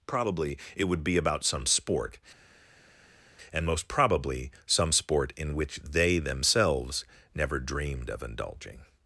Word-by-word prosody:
Probably 85 Hz, -11 st, -2 dB, 0.2 s
it 100 Hz, -, 0 dB
would 90 Hz, -4 st, -1 dB
be 90 Hz, +2 st, +1 dB
about 85 Hz, -, +1 dB
some -, -, +1 dB
sport; -, -, +2 dB, 1.3 s
and 80 Hz, +1 st, -1 dB
most 80 Hz, 0 st, -1 dB
probably 65 Hz, -2 st, +1 dB
some 85 Hz, -1 st, +4 dB
sport -, -, +3 dB
in 75 Hz, -1 st, -6 dB
which 75 Hz, -1 st, -4 dB
they 85 Hz, +3 st, +3 dB
themselves 65 Hz, -1 st, +2 dB, 0.3 s
never 70 Hz, -, -1 dB
dreamed 70 Hz, -1 st, -6 dB
of -, -, -7 dB
indulging. -, -, -11 dB
75 Hz, 135 wpm, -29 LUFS, 70-85 Hz, 1.3 s, some